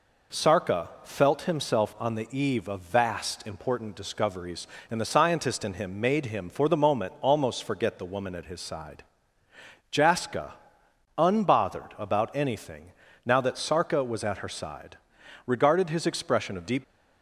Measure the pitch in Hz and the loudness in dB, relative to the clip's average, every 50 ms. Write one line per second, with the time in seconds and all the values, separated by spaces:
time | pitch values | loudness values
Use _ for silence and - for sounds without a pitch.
0 | _ _ _ _ _ _ - - - 156 156 180 - - - 85 82 - - - | _ _ _ _ _ _ -8 2 6 6 6 6 4 0 -2 -2 -2 -8 -14 -20
1 | - - - - 143 139 156 - - 185 170 143 - - 123 113 107 - - - | -18 -16 2 4 4 4 4 2 -2 -2 -2 -2 0 2 2 2 2 0 -2 -6
2 | 117 117 113 110 113 - 131 135 139 139 131 113 90 101 101 95 87 85 - 120 | -4 -4 -2 -4 -6 -6 -4 -2 0 0 0 0 -2 -4 -8 -8 -8 2 4 4
3 | 117 113 104 95 - - - - - 110 101 - - 131 123 113 110 107 95 - | 4 4 -2 -4 -6 -6 -8 -8 -10 -12 -12 -6 -2 -2 -2 -2 -4 -10 -10 -10
4 | 95 - - - 113 104 92 92 87 87 87 - - - - - - - 120 113 | -10 -10 -2 0 -2 -2 -2 -4 -10 -8 -10 -10 -12 -16 -18 -20 -10 -8 -4 -4
5 | 107 - - 147 156 170 170 156 - 131 110 - - 104 92 101 104 90 92 101 | -4 2 4 4 6 6 2 0 0 -2 -4 -2 -6 -6 -6 -6 -8 -8 -4 -2
6 | 113 127 143 156 143 110 107 101 90 85 - - 143 156 170 151 147 151 147 117 | 0 0 0 0 -2 -4 -6 -6 -8 -8 -2 0 2 2 4 4 4 2 2 0
7 | 92 92 - - - 131 143 151 139 120 104 - - - 107 87 117 104 - - | -2 -6 -6 -2 2 2 4 4 2 -2 -2 -4 -6 -6 -4 -2 -2 -2 -2 -4
8 | 98 90 92 101 98 95 90 87 78 85 90 85 - - 92 80 78 71 71 - | -10 -8 -8 -8 -8 -8 -8 -10 -10 -12 -12 -12 -10 -10 -10 -10 -12 -14 -16 -20
9 | - _ _ _ _ _ _ _ _ _ _ - - - - _ _ _ - 143 | -20 _ _ _ _ _ _ _ _ _ _ -20 -20 -20 -20 _ _ _ 2 6
10 | 147 165 175 - - - - 92 73 71 - - - - _ _ _ _ _ _ | 6 6 6 4 -2 -6 -8 -8 -8 -8 -14 -20 -20 -20 _ _ _ _ _ _
11 | _ _ _ - 160 180 202 220 202 165 143 120 101 92 - 80 - - - - | _ _ _ 2 2 4 4 2 4 4 4 4 4 0 -4 -8 -12 -12 -12 -12
12 | 107 98 107 101 113 - - 139 147 135 110 - - - 80 73 80 87 - _ | -4 0 2 0 0 0 -2 -2 -2 -2 -2 -6 -8 -14 -16 -18 -18 -20 -20 _
13 | - - - _ _ 123 123 135 123 131 - - - - 156 165 170 - 170 147 | -20 -20 -20 _ _ 2 2 4 4 0 -4 -2 -2 0 2 0 2 2 0 0
14 | 131 120 117 107 - 104 98 - - 113 - - - 80 73 69 - - - - | 0 -2 -4 -4 -2 -4 -4 -4 -6 -10 -8 -8 -8 -8 -10 -12 -16 -18 -20 -20
15 | _ _ _ _ - - - - _ - 123 110 143 143 160 180 190 160 156 170 | _ _ _ _ -20 -20 -20 -12 _ -2 2 4 6 6 6 4 2 0 -2 0
16 | - 170 - - - - 131 107 - - 104 90 85 98 123 139 - _ _ _ | 0 -2 -2 -2 0 2 0 0 2 -2 -8 -8 -4 -4 -4 -4 -4 _ _ _
17 | _ _ _ _ | _ _ _ _